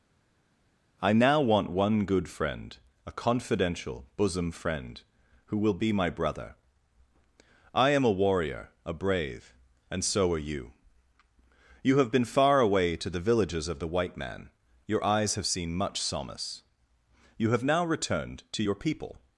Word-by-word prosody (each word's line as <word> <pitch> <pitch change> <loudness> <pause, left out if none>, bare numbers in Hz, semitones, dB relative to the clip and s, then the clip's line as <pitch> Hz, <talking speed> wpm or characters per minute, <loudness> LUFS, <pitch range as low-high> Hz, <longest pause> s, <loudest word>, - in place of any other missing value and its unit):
I 95 +2 +4
now 125 +7 +6
want 110 -9 +3
one 100 +4 +2
good 95 -4 0
friend, - - -6 0.3
a - - -12
confidential 120 -7 -2
bosom 90 -4 0
friend, 75 -8 -6 0.5
who 105 - -4
will 105 0 +2
be 110 +5 0
my 95 -5 +1
brother. - - -5 1.2
I 130 +3 +5
am 140 -2 +4
a - - +5
warrior, 95 -7 0
a 85 - -6
brave, 85 -9 -3 0.4
and 90 0 -3
so 95 -4 +3
are 85 - 0
you. 75 -5 -8 1.1
You 135 +1 +5
have 135 -5 +4
been 130 0 +3
far 140 +4 +5
away 95 -8 +3
to 100 - -6
the 90 0 -5
villages 85 -6 +1
of 85 - -6
the 85 - -6
white 90 +2 -2
man; - - -10 0.4
your - - -1
eyes 105 -1 +2
have - - -4
seen 85 -2 -1
much; 100 +2 -2
solace - - -5 0.8
you 115 - +1
have 120 +1 +2
now 155 +5 +3
returned 65 - -3
to 110 - -1
your 100 -1 0
people. 155 +9 -6
100 Hz, 155 wpm, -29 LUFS, 85-115 Hz, 1.2 s, now